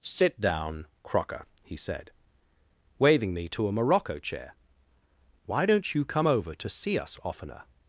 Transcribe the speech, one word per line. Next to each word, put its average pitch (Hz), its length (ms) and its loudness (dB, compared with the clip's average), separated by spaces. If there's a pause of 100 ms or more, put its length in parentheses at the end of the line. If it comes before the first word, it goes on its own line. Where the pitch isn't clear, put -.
"Sit - 400 2
down, 80 460 -2 (160)
Crocker," - 420 -2 (180)
he 80 140 -12
said, - 340 -6 (880)
waving 131 340 6
me 85 160 -4
to 107 180 -2
a 98 40 0
morocco 117 480 0
chair. - 360 -10 (920)
"Why 127 200 0
don't 208 280 2
you 147 120 0
come 156 220 0
over 95 280 2
to - 160 -8
see - 280 -2
us - 260 -8
oftener?" 82 380 -8 (260)